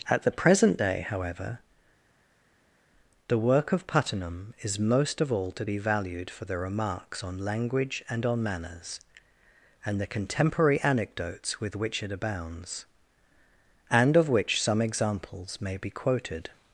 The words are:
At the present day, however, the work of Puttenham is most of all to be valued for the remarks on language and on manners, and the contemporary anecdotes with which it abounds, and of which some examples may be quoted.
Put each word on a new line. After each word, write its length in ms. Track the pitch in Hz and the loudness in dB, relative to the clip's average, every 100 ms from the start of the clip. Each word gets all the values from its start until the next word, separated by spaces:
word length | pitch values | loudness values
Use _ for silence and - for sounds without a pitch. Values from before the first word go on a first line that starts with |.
| - | 2
At 140 | 123 | 2
the 80 | 123 | 2
present 480 | - 165 196 220 175 | 4 4 8 6 4
day, 280 | 101 92 92 | 0 0 -2
however, 520 | 98 90 90 95 120 _ _ _ _ _ _ _ _ _ _ _ _ _ _ _ _ - | -4 -4 -4 -8 -8 _ _ _ _ _ _ _ _ _ _ _ _ _ _ _ _ 0
the 100 | 117 | 2
work 340 | 113 135 - | 6 4 4
of 140 | 185 - | -2 2
Puttenham 640 | 156 - 101 87 87 101 - | 2 2 -4 -6 -8 -12 -8
is 180 | 104 101 | -6 0
most 420 | 107 123 147 - | 4 4 2 -2
of 100 | 147 | 0
all 200 | 110 92 | 0 -2
to 120 | - | -4
be 160 | 107 101 | -4 -2
valued 520 | 107 107 92 87 90 | 0 0 -2 -6 -10
for 140 | - | -12
the 120 | 92 90 | -6 -4
remarks 640 | 92 104 107 90 - - | -2 -2 -2 -4 -8 -10
on 160 | 92 92 | -8 -4
language 640 | 98 110 120 131 135 - - | -4 -2 0 -2 -2 -6 -6
and 160 | 117 | -2
on 180 | 120 120 | 0 0
manners, 560 | 110 90 82 85 - - _ - _ _ _ _ _ _ | 0 -2 -8 -12 -14 -14 _ -20 _ _ _ _ _ _
and 160 | 107 101 | -4 -2
the 60 | 98 | -2
contemporary 760 | 110 98 - 156 - 156 143 | -4 -4 2 2 4 4 4
anecdotes 800 | 147 127 101 - 87 85 - - | 4 2 0 -6 -8 -6 -10 -6
with 140 | 104 | -6
which 280 | 98 110 - | -4 -4 -4
it 80 | 101 | -6
abounds, 760 | 98 110 95 82 82 87 - - _ _ _ _ _ _ _ _ _ _ | -4 -4 -4 -6 -10 -12 -14 -14 _ _ _ _ _ _ _ _ _ _
and 260 | 120 127 170 | 4 6 4
of 120 | 151 | 6
which 340 | 117 - - | 2 2 0
some 180 | - 107 | 0 0
examples 760 | 113 - 107 101 - 92 92 - | 0 0 -2 -2 -6 -12 -12 -8
may 160 | 98 92 | -6 -6
be 140 | 101 | -8
quoted. 600 | - 135 127 - 80 - - _ | -2 0 0 -2 -10 -10 -16 _